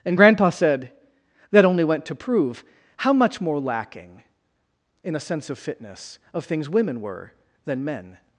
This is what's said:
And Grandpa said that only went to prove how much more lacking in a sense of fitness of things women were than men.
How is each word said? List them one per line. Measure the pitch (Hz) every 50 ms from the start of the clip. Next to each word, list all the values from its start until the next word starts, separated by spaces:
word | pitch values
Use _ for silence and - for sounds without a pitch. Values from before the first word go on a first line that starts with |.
| _
And | 185 175
Grandpa | 180 202 214 220 202 202 175
said | - - 175 156 143 131 131 123 _ _ _ _ _ _ _ _ _ _ _ _
that | - 208 190
only | 185 185 175 165
went | 156 160 151 156
to | - 151
prove | - - 254 247 214 151 123 117 - - _ _ _ _ _ _
how | _ - 262 277
much | 262 247 214 - -
more | 185 160 147 147
lacking | 135 131 117 113 107 _ - 90 87 90 90 87 _ _ _ _ _ _ _ _ _ _ _ _ _ _ _ _ _
in | 185 156
a | 147
sense | - - 175 151 139 -
of | 135
fitness | - - 156 - _ 113 104 92 - - - - _ _ _ -
of | 175 -
things | - 165 156 151 139
women | 170 226 233 175 127 117
were | 104 104 92 90 90 98 _ _ _ _ _ _ _
than | 156 139 127 139
men. | 151 147 107 90 92 92 _ _ _ _